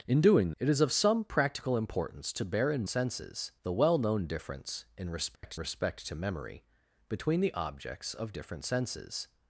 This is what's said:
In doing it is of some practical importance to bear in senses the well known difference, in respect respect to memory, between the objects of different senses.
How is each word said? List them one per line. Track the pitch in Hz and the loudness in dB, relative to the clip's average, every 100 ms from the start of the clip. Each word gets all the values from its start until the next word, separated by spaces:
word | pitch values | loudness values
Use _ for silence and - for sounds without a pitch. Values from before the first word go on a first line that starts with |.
| - | 4
In | 135 | 6
doing | 180 180 90 78 | 8 8 4 2
it | 131 | 2
is | 139 | 4
of | 147 | 4
some | - 208 226 | 4 4 2
practical | 214 - 143 - 127 120 | 2 0 0 -2 0 0
importance | 110 - 76 73 - | 0 -2 -4 -6 -10
to | - 98 | -6 -2
bear | 104 139 | 0 0
in | 147 95 | 0 -2
senses | 123 127 - 50 - - _ | -2 -2 -4 -10 -10 -10 _
the | - | -2
well | 90 156 165 | 2 4 4
known | 110 107 80 | 2 2 0
difference, | 80 - 69 - - - - | -4 -6 -10 -10 -12 -14 -8
in | 90 | -6
respect | 82 - - - | -4 -6 -8 -14
respect | - 78 - 92 - - | -8 -8 -2 -2 -2 -10
to | 78 | -4
memory, | 98 82 58 - _ _ _ _ _ | -4 -4 -8 -12 _ _ _ _ _
between | 87 - 170 | -2 0 2
the | 190 | 2
objects | - 78 71 60 65 - - | 0 -4 -4 -10 -8 -10 -6
of | 113 | -6
different | 80 - 82 | -6 -8 -8
senses. | - 127 123 - - - - _ | -2 -2 -2 -6 -8 -10 -10 _